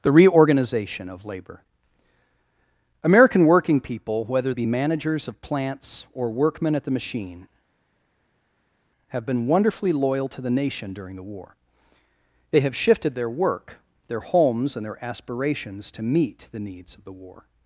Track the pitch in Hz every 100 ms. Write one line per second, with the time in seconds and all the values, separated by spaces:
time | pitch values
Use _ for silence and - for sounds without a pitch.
0 | 139 151 185 170 151 139 123 120 101 -
1 | 92 92 107 95 - 87 _ _ _ _
2 | _ _ _ _ _ _ _ _ _ _
3 | 160 202 247 196 156 175 170 143 - 117
4 | - 110 110 127 131 120 113 120 147 160
5 | 156 156 - 110 - 143 135 139 - -
6 | - 131 120 113 156 - 160 151 135 131
7 | - 120 95 87 95 _ _ _ _ _
8 | _ _ _ _ _ _ _ _ _ _
9 | _ 127 113 123 120 175 214 - 196 151
10 | 135 135 135 - 127 127 139 - 101 95
11 | 92 92 95 101 87 _ _ _ _ _
12 | _ _ _ _ _ 156 135 123 - 220
13 | 156 123 117 127 185 92 - - _ _
14 | _ 117 - 180 147 113 135 117 107 -
15 | 120 113 - 120 143 143 107 98 104 -
16 | 110 156 131 - - 113 101 90 92 -
17 | 101 95 92 90 _ _